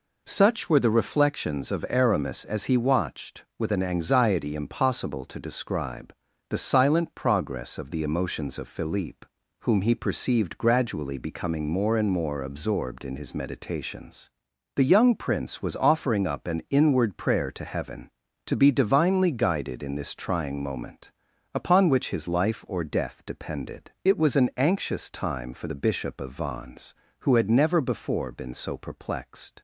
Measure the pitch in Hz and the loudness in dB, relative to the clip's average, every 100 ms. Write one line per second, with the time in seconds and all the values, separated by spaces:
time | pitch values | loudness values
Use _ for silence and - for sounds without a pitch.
0 | _ _ - - 202 233 - 151 113 110 | _ _ -8 4 4 4 2 4 6 4
1 | - 147 147 - - 71 67 92 - 127 | 2 2 2 2 -4 -4 -2 -4 0 2
2 | 127 87 69 - - 107 - 127 123 127 | 4 2 0 -6 -6 -4 0 0 2 2
3 | 71 - - - _ _ 107 95 92 87 | 0 -8 -16 -18 _ _ 0 0 0 0
4 | 82 127 117 92 73 76 73 - 131 123 | 2 4 4 2 -2 -4 -6 0 0 0
5 | 82 71 67 - 78 - - 92 67 58 | -6 -6 -8 -10 -8 -8 -4 -4 -4 -8
6 | 55 - _ _ _ 104 - 135 139 160 | -14 -20 _ _ _ -4 2 4 4 2
7 | 170 - 127 101 73 65 60 - 69 80 | 0 -2 0 0 0 -6 -6 -10 -6 -2
8 | 76 82 90 - 71 - 67 - 80 101 | 0 0 0 -2 -4 -6 -8 -4 -2 -2
9 | 76 - - _ _ _ - 107 104 117 | -4 -10 -20 _ _ _ 0 2 2 0
10 | 107 85 - 120 95 - 117 123 120 82 | 0 -2 0 0 0 0 2 4 2 -2
11 | 69 69 78 - 85 80 76 90 104 113 | -4 -4 -6 -6 -4 -2 0 0 2 2
12 | 107 90 78 71 67 71 95 95 65 57 | 2 0 0 -2 -6 -6 -2 -2 -4 -6
13 | 67 67 73 76 67 67 - 82 - - | -8 -8 -6 -6 -6 -8 -6 -6 -6 -12
14 | - - - _ _ _ _ - 131 190 | -16 -18 -20 _ _ _ _ 0 4 6
15 | 247 226 - 98 64 - 92 78 139 156 | 4 2 0 0 -2 -4 -4 2 2 2
16 | 139 107 90 71 - 82 - 139 156 127 | 0 0 0 -2 -4 -4 0 4 4 4
17 | 117 - - 104 67 - - 87 73 60 | 2 0 0 0 0 -6 -6 -6 -6 -10
18 | 64 _ _ _ - 113 139 131 107 135 | -14 _ _ _ -4 4 4 6 2 4
19 | 175 190 185 120 98 80 64 64 69 71 | 4 2 2 2 0 0 -2 -6 -4 -4
20 | 71 - - 87 73 71 71 65 57 - | -6 -8 -2 -2 0 -4 -4 -6 -8 -12
21 | - _ _ _ _ 135 - 185 185 131 | -20 _ _ _ _ -8 2 4 6 4
22 | - 87 87 87 101 110 - 92 78 95 | 0 -4 0 2 2 -2 -6 -4 -2 -2
23 | 65 - - - - 73 58 55 - _ | -2 -8 -12 -10 -6 -6 -6 -10 -16 _
24 | 190 190 156 139 123 - 147 196 - 92 | 0 4 4 4 2 4 2 2 -2 -4
25 | - - 87 67 62 - 85 71 113 98 | -6 -4 -4 -2 -6 -8 -8 0 0 0
26 | 71 - 67 69 76 58 60 62 - _ | -6 -6 -10 -4 -4 -4 -10 -16 -18 _
27 | _ _ 143 120 101 120 151 170 127 117 | _ _ 4 4 6 4 4 2 0 -4
28 | - 98 65 60 64 62 - 69 - 67 | -2 -2 -4 -6 -8 -6 -6 -6 -8 -10
29 | - 76 - - - - | -6 -6 -6 -18 -18 -18